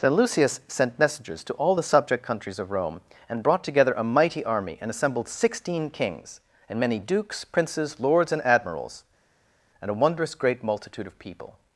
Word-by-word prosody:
Then - - +4
Lucius 165 - +3
sent 130 -3 -1
messengers 135 - 0
to - - -6
all 190 - +2
the 170 -3 0
subject 130 -5 +3
countries 100 -5 -6
of 95 - -7
Rome, 90 -3 -4 0.3
and 115 -1 -6
brought 185 +9 +3
together 140 -4 +4
a 115 - -3
mighty 150 +7 +3
army, 110 -4 -2
and 110 - -6
assembled 120 -1 -1
sixteen 175 -9 -2
kings, - - -6 0.3
and 110 - -5
many 120 -3 +1
dukes, 200 - -3
princes, 155 -3 -2
lords, 160 +5 +3
and 155 -1 0
admirals, 120 -1 +1 0.8
and 100 - -3
a - - -2
wondrous 160 +7 +1
great 125 -5 0
multitude 105 -2 -5
of - - -17
people. - - -16
135 Hz, 180 wpm, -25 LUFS, 115-160 Hz, 0.8 s, Then